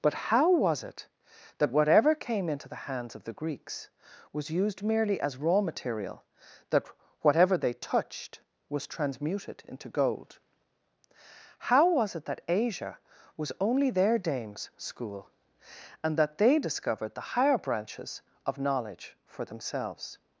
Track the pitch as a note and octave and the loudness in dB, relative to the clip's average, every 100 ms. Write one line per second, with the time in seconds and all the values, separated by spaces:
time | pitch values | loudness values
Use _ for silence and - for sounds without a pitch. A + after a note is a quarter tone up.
0 | D3+ - - A#3 E4+ F4 F#3+ D3+ G2+ - | 0 0 0 4 6 4 4 0 -4 -12
1 | - _ _ - - _ C#3+ C3+ D3+ F3+ | -20 _ _ -20 -20 _ 2 4 6 6
2 | C4+ D4+ - G#3+ F3 C#3+ B2 B2+ - C3 | 6 0 -2 -2 -2 -4 -6 -12 -6 -6
3 | A#2+ A2 A#2 A2 D#3+ D3 - - - _ | -6 -8 -10 -6 -6 -6 -10 -14 -14 _
4 | - - - D3+ D3 E3 G#3 G3 G#3 A3 | -20 -20 -8 -8 -2 0 0 -2 0 0
5 | G#3+ G3+ C#3+ B2+ D#3 F#3+ F#3+ - B2+ A2 | 0 0 -2 -2 0 2 0 -4 -4 -2
6 | F#2 - _ _ - - _ C#3+ - - | -4 -8 _ _ -20 -20 _ 0 0 -20
7 | _ _ D3+ D3 F3+ F3+ C3 A#2 - A#3+ | _ _ 2 6 4 4 0 -4 -2 -2
8 | - - - - _ _ _ C#3+ - - | -2 -12 -14 -18 _ _ _ -6 -6 -4
9 | C#3+ B2+ D3 G3 - - - C3 B2 C#3+ | -4 -2 -4 -4 -8 -14 -12 -14 -6 2
10 | C3 A2 - - _ _ _ _ _ _ | 2 0 -8 -20 _ _ _ _ _ _
11 | _ _ - - - _ - B3+ F4 E4 | _ _ -20 -20 -20 _ 2 4 6 4
12 | G#3 D#3+ D3 C3+ - F#3 A#3+ F#3 G2 G2 | 0 -4 -6 -6 0 0 0 -4 -8 -10
13 | _ - - - D3+ - G#3 C4 C#4 F#3 | _ -20 -18 -8 -6 -2 0 2 2 2
14 | G3 A#3 E3+ C3+ A2 G#2 - _ - - | 2 2 0 -2 -4 -10 -14 _ -14 -8
15 | A2+ G2+ - _ _ _ - - - - | -8 -8 -12 _ _ _ -20 -20 -20 -6
16 | D#3+ D#3 D3+ - A3 D4+ G3 - - A2 | -2 2 0 4 4 4 0 -4 -2 -2
17 | A2 - - - C#4 B3 - A2+ G#2+ - | -4 -6 -4 2 4 2 0 -2 -4 -12
18 | - - _ _ - C3+ C#3 C3+ A2 F2 | -12 -12 _ _ -6 -2 0 0 -4 -12
19 | - _ _ - A#2 A#2 - C#3 A2 - | -16 _ _ -10 -8 -8 -6 -4 -4 -6
20 | - - _ _ | -14 -16 _ _